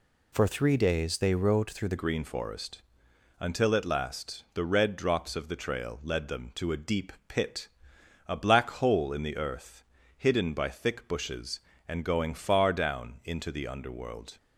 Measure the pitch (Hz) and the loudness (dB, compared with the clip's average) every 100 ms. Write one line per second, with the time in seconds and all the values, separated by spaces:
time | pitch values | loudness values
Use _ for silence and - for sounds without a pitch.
0 | _ _ _ - 104 - 143 135 101 85 | _ _ _ 2 2 4 2 6 4 4
1 | 82 - 98 92 98 107 107 - 101 90 | 0 0 2 4 4 2 0 -4 -2 0
2 | 82 80 73 64 55 53 - - _ _ | 0 -2 -4 -6 -6 -8 -12 -14 _ _
3 | _ _ _ _ 87 87 113 107 87 71 | _ _ _ _ -6 2 4 4 2 -2
4 | 64 - - - _ - 85 101 107 92 | -2 -8 -12 -16 _ -4 2 4 4 2
5 | 90 85 - - 78 85 - 65 60 60 | 0 0 0 -8 -6 -8 -4 -4 -4 -8
6 | 76 80 73 67 62 - 85 76 78 104 | -4 -4 -2 -8 -8 -6 -4 -4 0 -2
7 | 92 - _ - - - - _ - - | -2 -16 _ -4 -2 -6 -14 _ -20 -20
8 | - _ - 85 104 113 - - 127 98 | -20 _ -8 -2 6 6 6 0 4 4
9 | 69 71 76 73 76 64 - - _ _ | 2 -2 -4 -4 -4 -6 -14 -20 _ _
10 | _ _ 131 120 85 76 69 - - 117 | _ _ 2 2 0 -2 -4 -2 -4 -4
11 | _ 82 - 62 60 - _ _ - 85 | _ -4 -4 -8 -8 -12 _ _ -6 -4
12 | 82 85 80 73 - 98 98 90 78 67 | 0 0 0 -4 2 4 4 2 -2 -2
13 | 60 62 - 82 80 71 65 67 64 62 | -10 -14 -8 -6 -6 -6 -8 -8 -10 -10
14 | 60 57 55 - _ | -10 -12 -14 -20 _